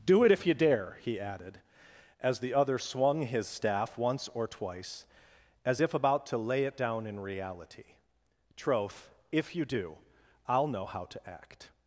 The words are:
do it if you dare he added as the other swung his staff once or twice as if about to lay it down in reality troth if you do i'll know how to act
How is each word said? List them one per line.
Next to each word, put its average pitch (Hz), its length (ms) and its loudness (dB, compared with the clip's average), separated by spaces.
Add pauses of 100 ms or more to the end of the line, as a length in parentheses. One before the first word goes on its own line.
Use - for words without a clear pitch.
do 190 180 8
it 226 80 8
if 190 140 4
you 170 80 4
dare 131 480 2
he 110 180 -2
added 98 420 -10 (580)
as 127 200 0
the 127 140 -4
other 135 240 4
swung 139 460 0
his 117 240 -2
staff 104 520 -2
once 123 320 -2
or 113 180 -4
twice - 580 -10 (580)
as 127 180 2
if 160 140 2
about 143 340 2
to 123 100 -2
lay 127 260 0
it 135 120 -4
down 113 300 -2
in 104 140 -8
reality 95 760 -10 (600)
troth 107 540 -2 (220)
if 156 220 -2
you 165 120 -2
do 92 320 -4 (500)
i'll 135 200 2
know 98 180 -4
how 90 200 -8
to - 240 -14
act - 400 -20 (160)